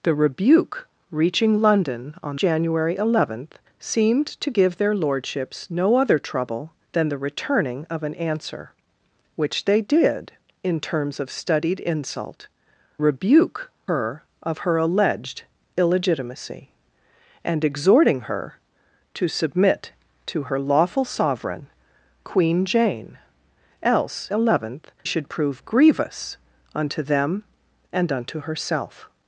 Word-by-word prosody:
The 165 Hz, -3 st, +2 dB
rebuke 210 Hz, -, +3 dB, 0.2 s
reaching 180 Hz, +7 st, +3 dB
London 150 Hz, -, +2 dB
on 145 Hz, -1 st, -6 dB
January 165 Hz, +1 st, +1 dB
eleventh 200 Hz, -, 0 dB, 0.2 s
"seemed 230 Hz, +6 st, +2 dB
to 295 Hz, -, -5 dB
give 185 Hz, -8 st, +2 dB
their 210 Hz, 0 st, +2 dB
Lordships 140 Hz, -3 st, -3 dB
no 185 Hz, +7 st, +3 dB
other 265 Hz, -, +4 dB
trouble 125 Hz, +2 st, -5 dB, 0.2 s
than 160 Hz, -2 st, +1 dB
the 145 Hz, -2 st, -4 dB
returning 140 Hz, -, -2 dB
of 160 Hz, -1 st, -5 dB
an 150 Hz, 0 st, -4 dB
answer," 155 Hz, -2 st, -6 dB, 0.6 s
which 150 Hz, -2 st, -2 dB
they 210 Hz, +2 st, +4 dB
did 300 Hz, +10 st, +2 dB, 0.3 s
in 175 Hz, -4 st, -1 dB
terms 145 Hz, -2 st, -3 dB
of 140 Hz, -2 st, -4 dB
studied 165 Hz, +4 st, -1 dB
insult, 155 Hz, -5 st, -5 dB, 0.5 s
rebuke 235 Hz, -, +3 dB
her -, -, -3 dB, 0.2 s
of 160 Hz, -1 st, -4 dB
her 170 Hz, -2 st, +1 dB
alleged 170 Hz, +6 st, 0 dB, 0.3 s
illegitimacy, 170 Hz, -8 st, -1 dB, 0.7 s
and 160 Hz, -2 st, -2 dB
exhorting 155 Hz, -, +5 dB
her -, -, -7 dB, 0.5 s
to 180 Hz, -, -1 dB
submit 170 Hz, +5 st, +1 dB, 0.3 s
to 155 Hz, -6 st, -4 dB
her 135 Hz, 0 st, -2 dB
lawful 160 Hz, -, +2 dB
sovereign, -, -, -3 dB, 0.5 s
Queen 180 Hz, -1 st, +2 dB
Jane, 230 Hz, +4 st, 0 dB, 0.6 s
else -, -, 0 dB
eleventh 195 Hz, -, 0 dB
should 155 Hz, -4 st, -2 dB
prove 140 Hz, -4 st, -3 dB
grievous 295 Hz, +7 st, +3 dB, 0.3 s
unto 155 Hz, 0 st, -3 dB
them 145 Hz, +7 st, 0 dB, 0.5 s
and 175 Hz, -3 st, 0 dB
unto 130 Hz, +4 st, -4 dB
herself. 155 Hz, 0 st, -5 dB
165 Hz, 115 wpm, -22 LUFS, 145-200 Hz, 0.7 s, exhorting